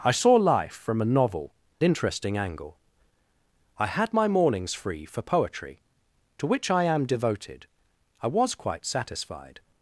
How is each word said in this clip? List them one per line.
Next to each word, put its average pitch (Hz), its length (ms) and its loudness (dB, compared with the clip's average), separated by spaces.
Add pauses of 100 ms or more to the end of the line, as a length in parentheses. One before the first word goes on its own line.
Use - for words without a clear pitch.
I 120 60 2
saw 247 240 4
life 156 400 4
from 113 260 -4
a 110 120 0
novel 107 400 2 (320)
interesting 107 520 0
angle. 85 400 -6 (1000)
I 107 80 0
had 208 260 -2
my 220 160 2
mornings 147 460 2
free 78 320 -8
for - 160 -8
poetry, 101 560 -2 (640)
to 139 80 -4
which 240 240 -2
I 180 140 2
am 156 200 2
devoted. 117 640 -4 (540)
I 113 80 -4
was 233 260 0
quite - 300 -8
satisfied. 76 760 -8 (240)